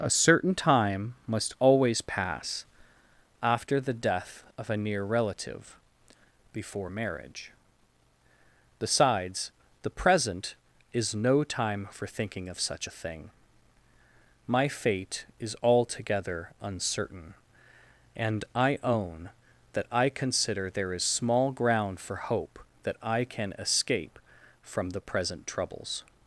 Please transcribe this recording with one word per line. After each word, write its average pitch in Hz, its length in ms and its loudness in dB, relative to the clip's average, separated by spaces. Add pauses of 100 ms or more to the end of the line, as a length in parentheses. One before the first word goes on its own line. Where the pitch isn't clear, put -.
"A 139 60 2
certain 170 460 6
time 110 580 4 (140)
must 110 320 -2
always 131 420 6
pass, - 640 -4 (800)
after 120 360 2
the 131 140 -2
death 107 480 -2 (160)
of 113 100 -10
a 107 100 0
near 104 260 -2
relative, 107 720 -4 (760)
before 101 380 -8
marriage. 87 640 -8 (1300)
Besides, 104 720 2 (300)
the - 80 -4
present 117 680 2 (380)
is 113 200 0
no 127 300 4
time 107 480 -2
for - 160 -10
thinking 98 400 -6
of 87 140 -8
such - 260 -6
a - 60 -12
thing. 80 400 -10 (1120)
My 127 220 4
fate - 580 -2 (140)
is 110 240 -8
altogether 104 880 2 (120)
uncertain, 92 720 -6 (840)
and 110 380 -2
I 131 300 2
own 90 480 -2 (420)
that - 180 -2
I 123 180 4
consider 104 600 -2
there 92 240 -2
is 90 100 -4
small 120 460 2
ground 113 500 0
for 95 180 -10
hope - 420 -4 (240)
that 98 180 -4
I 113 220 0
can 104 340 -6
escape - 640 -2 (420)
from 92 300 -4
the 95 100 -4
present 90 460 -4
troubles. - 560 -6 (220)